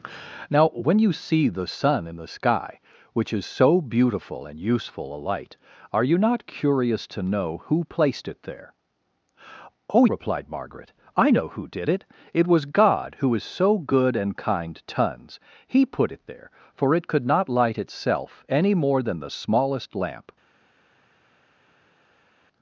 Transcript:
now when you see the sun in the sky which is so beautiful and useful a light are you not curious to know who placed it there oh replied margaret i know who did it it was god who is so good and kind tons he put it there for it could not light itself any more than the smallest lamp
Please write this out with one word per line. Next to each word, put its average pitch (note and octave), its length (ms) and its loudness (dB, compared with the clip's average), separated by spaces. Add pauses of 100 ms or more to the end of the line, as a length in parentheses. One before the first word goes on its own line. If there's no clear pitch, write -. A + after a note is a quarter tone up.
(480)
now D#3 200 4
when C3 300 2
you G#3+ 140 4
see D#3+ 360 2
the F2+ 180 -4
sun B2+ 400 -2
in E2 100 -10
the E2 100 -10
sky - 520 -2 (340)
which A2+ 200 0
is G2+ 120 -2
so D#3 360 4
beautiful G#2+ 640 0
and D2+ 140 -12
useful E2+ 560 -4
a D2 40 -10
light D#2+ 380 -6 (340)
are A2+ 120 2
you D3 140 2
not A3+ 300 0
curious B2+ 600 0
to - 160 -6
know F#2 420 -2
who E3 180 0
placed - 440 -2
it - 140 -12
there - 320 -14 (1160)
oh B3 180 6
replied E2 400 -4
margaret C#2 460 -12 (240)
i B3 140 4
know G2+ 160 2
who - 180 -10
did F#2 240 -4
it F#3+ 160 -4 (260)
it E3+ 140 2
was E3 180 4
god C#3+ 540 2
who B2+ 160 2
is G#2 80 -2
so G3+ 340 0
good B2+ 400 2
and G2+ 200 -2
kind E2 500 -4
tons C2 520 -4 (280)
he C4+ 180 4
put - 280 0
it - 160 -16
there - 240 -18 (240)
for C3+ 200 2
it E3+ 140 -2
could C3+ 180 -2
not E3 220 0
light A#2+ 300 0
itself - 720 -4
any F#3 260 2
more C#3 260 2
than G2+ 160 -4
the C#2+ 120 -10
smallest C3 680 -2
lamp F2 340 -6 (2250)